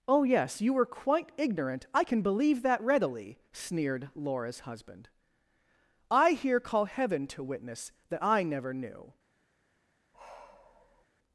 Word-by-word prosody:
'Oh 280 +3 +5
yes, 255 -5 +2
you 245 +5 +3
were 250 -2 +4
quite 310 +6 -1
ignorant; 185 - -2
I 280 - +5
can 245 -10 0
believe 245 +7 +2
that 250 -4 +2
readily,' 130 - 0
sneered 140 -5 -4
Laura's 130 -5 -6
husband. 115 -3 -15 1.0
'I 305 +8 +7
here 260 -4 +1
call 215 -3 0
Heaven 225 - -2
to 140 +1 -11
witness 125 -3 -9 0.2
that 170 -2 -6
I 205 +1 +4
never 135 -5 -5
knew!' 130 - -11
205 Hz, 125 wpm, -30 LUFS, -, 1.0 s, I